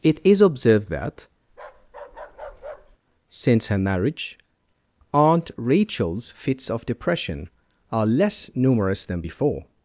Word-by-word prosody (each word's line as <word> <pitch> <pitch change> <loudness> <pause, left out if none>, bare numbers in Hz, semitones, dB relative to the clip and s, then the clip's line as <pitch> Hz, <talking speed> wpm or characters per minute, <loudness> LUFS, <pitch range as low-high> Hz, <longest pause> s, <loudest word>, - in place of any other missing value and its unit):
It 155 -1 +3
is 200 +2 +6
observed 120 - +4
that, - - -8 2.0
since 115 -3 +2
her 100 - -1
marriage, 95 -1 -3 0.7
Aunt 160 +3 +4
Rachel's 120 - -1
fits 130 -3 -4
of 115 +1 -6
depression - - -4 0.4
are 110 -1 0
less 205 - +1
numerous 115 -7 +1
than 90 -2 -6
before. 80 -1 -4
120 Hz, 105 wpm, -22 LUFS, 105-155 Hz, 2.0 s, is